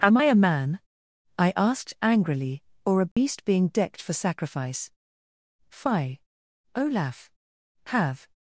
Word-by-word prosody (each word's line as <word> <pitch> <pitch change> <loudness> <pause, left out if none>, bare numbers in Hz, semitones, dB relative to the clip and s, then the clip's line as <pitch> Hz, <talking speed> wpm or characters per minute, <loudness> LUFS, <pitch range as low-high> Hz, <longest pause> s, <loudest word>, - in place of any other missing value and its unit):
"Am 205 +4 +9
I 255 +5 +7
a 285 -5 +6
man," 170 -5 +3 0.6
I 180 +1 +4
asked 235 +7 0
angrily, 150 -12 +1 0.2
"or 190 -1 +4
a 185 - +1
beast 245 +10 -1
being 185 -3 +3
decked 195 +2 -1
for 175 - -6
sacrifice?" 145 -7 -4 0.8
"Fie, 155 - -2 0.6
Olaf, 235 - -3 0.6
have 165 - -1
185 Hz, 120 wpm, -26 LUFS, 145-220 Hz, 0.8 s, Am